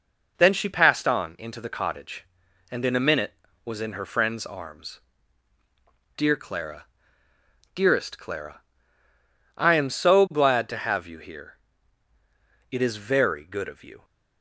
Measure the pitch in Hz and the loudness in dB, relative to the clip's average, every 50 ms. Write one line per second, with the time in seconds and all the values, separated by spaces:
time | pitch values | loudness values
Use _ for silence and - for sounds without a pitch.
0 | _ _ _ _ _ _ _ _ 175 190 196 - - 196 - 175 165 151 127 - | _ _ _ _ _ _ _ _ 6 6 6 2 -4 -4 2 6 6 6 6 4
1 | - 147 127 107 87 80 87 - 113 117 107 117 107 - - - 98 85 73 73 | 0 0 0 0 -2 -6 -10 -12 -12 -12 -10 -10 -10 -10 -6 -4 -4 -4 -4 -6
2 | 73 - - - - _ _ _ _ _ _ _ _ _ 123 123 120 127 123 127 | -12 -14 -16 -16 -18 _ _ _ _ _ _ _ _ _ -6 -2 -2 0 0 2
3 | 127 147 156 131 104 - _ _ _ _ _ _ _ 120 113 104 110 110 95 98 | 2 2 2 2 0 -4 _ _ _ _ _ _ _ -10 -6 -6 -6 -8 -6 -8
4 | 98 - - 123 110 113 113 113 - - 101 92 85 80 76 78 - - - - | -10 -4 0 0 0 0 -2 -6 -10 -10 -10 -12 -12 -14 -14 -16 -18 -18 -20 -20
5 | _ _ _ _ _ _ _ _ _ _ _ _ _ _ _ _ _ _ _ _ | _ _ _ _ _ _ _ _ _ _ _ _ _ _ _ _ _ _ _ _
6 | _ _ _ - 147 147 147 143 - - 98 87 82 78 76 76 - _ _ _ | _ _ _ -2 0 0 0 0 -4 -8 -6 -6 -6 -8 -12 -14 -18 _ _ _
7 | _ _ _ _ _ _ _ _ _ _ _ _ _ _ _ - 190 185 143 101 | _ _ _ _ _ _ _ _ _ _ _ _ _ _ _ 2 4 4 4 4
8 | - - - - - - 85 78 76 76 76 - _ _ _ _ _ _ _ _ | 0 -8 -14 -14 -10 -8 -8 -8 -8 -12 -16 -20 _ _ _ _ _ _ _ _
9 | _ _ _ _ _ _ _ _ _ _ _ - - 170 170 156 143 131 - - | _ _ _ _ _ _ _ _ _ _ _ 0 2 4 4 4 2 -2 -6 0
10 | - 175 185 196 196 185 156 147 143 135 127 120 113 - 117 98 - 113 104 95 | 4 6 6 6 6 4 2 2 4 4 4 2 0 -2 -8 -6 -2 -2 -2 -2
11 | 85 85 82 80 - - 80 73 71 - - _ _ _ _ _ _ _ _ _ | -2 -8 -16 -14 -14 -14 -14 -14 -16 -18 -20 _ _ _ _ _ _ _ _ _
12 | _ _ _ _ _ _ _ _ _ _ _ _ _ _ - 127 127 120 107 104 | _ _ _ _ _ _ _ _ _ _ _ _ _ _ -2 0 0 0 -2 -6
13 | 101 104 135 139 131 98 80 73 76 87 95 101 95 - 71 - - 65 53 - | -4 0 2 4 4 2 0 -4 -10 -10 -8 -6 -6 -6 -10 -16 -20 -20 -20 -20
14 | _ _ _ _ _ _ _ _ | _ _ _ _ _ _ _ _